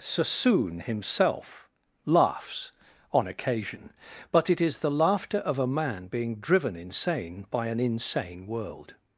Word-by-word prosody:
Sassoon 140 Hz, -, +2 dB
himself 105 Hz, +4 st, -1 dB, 0.4 s
laughs -, -, +2 dB, 0.4 s
on -, -, +4 dB
occasion, 115 Hz, -6 st, -5 dB, 0.4 s
but 165 Hz, 0 st, +5 dB
it 180 Hz, -1 st, +3 dB
is 165 Hz, -3 st, +1 dB
the 150 Hz, -2 st, 0 dB
laughter 195 Hz, +7 st, +2 dB
of 150 Hz, -8 st, -2 dB
a 130 Hz, -, +2 dB
man 130 Hz, -9 st, -2 dB
being 115 Hz, +3 st, -4 dB
driven 125 Hz, -, +2 dB
insane 90 Hz, -, -4 dB
by 115 Hz, -2 st, -1 dB
an 115 Hz, +1 st, -2 dB
insane 115 Hz, -7 st, -2 dB
world. 110 Hz, -1 st, -8 dB
120 Hz, 130 wpm, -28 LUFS, 100-160 Hz, 0.4 s, but